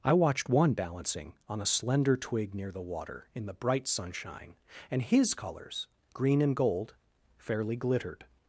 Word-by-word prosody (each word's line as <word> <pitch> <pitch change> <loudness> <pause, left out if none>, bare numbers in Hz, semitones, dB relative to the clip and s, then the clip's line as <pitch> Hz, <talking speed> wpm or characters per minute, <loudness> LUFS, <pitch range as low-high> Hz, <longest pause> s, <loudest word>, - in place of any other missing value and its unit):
I 140 - +5
watched 160 -7 +4
one 145 +3 +6
balancing 90 -4 -5
on 105 0 -5
a - - -7
slender 130 +5 +4
twig 110 -5 -4
near 100 -1 -6
the 95 - -9
water 90 0 -9
in 115 - -7
the 95 - -8
bright 130 +6 -1
sunshine 90 -8 -4 0.3
and 130 - 0
his 235 - +4
colors, - - -8 0.3
green 135 +3 +3
and 140 -3 +3
gold, - - 0 0.4
fairly 110 0 -3
glittered. 125 0 -2
125 Hz, 165 wpm, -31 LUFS, 105-135 Hz, 0.4 s, one